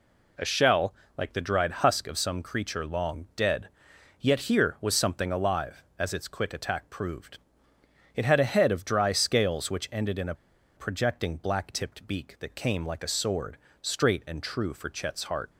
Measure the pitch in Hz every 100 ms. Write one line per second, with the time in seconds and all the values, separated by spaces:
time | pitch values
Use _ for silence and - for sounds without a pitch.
0 | _ _ _ - - - 139 92 92 -
1 | - - 90 98 87 95 87 - 135 -
2 | - 85 - 90 - 113 101 - 78 85
3 | 87 85 85 - 104 80 - _ - -
4 | - _ 127 139 - 233 104 - 107 -
5 | 107 87 90 90 98 90 69 - _ -
6 | 92 92 - - 104 90 - 85 _ -
7 | 92 73 - - _ _ _ _ _ _
8 | _ - 117 147 131 208 156 92 - 107
9 | 101 95 - 120 101 80 - 95 - 110
10 | 104 95 90 82 _ _ _ _ - 92
11 | 120 - 90 80 95 98 - - - -
12 | - 98 - - - - 131 95 82 82
13 | - - 110 92 65 - _ _ - -
14 | 135 90 - 80 - - 98 69 73 -
15 | 78 - - 80 -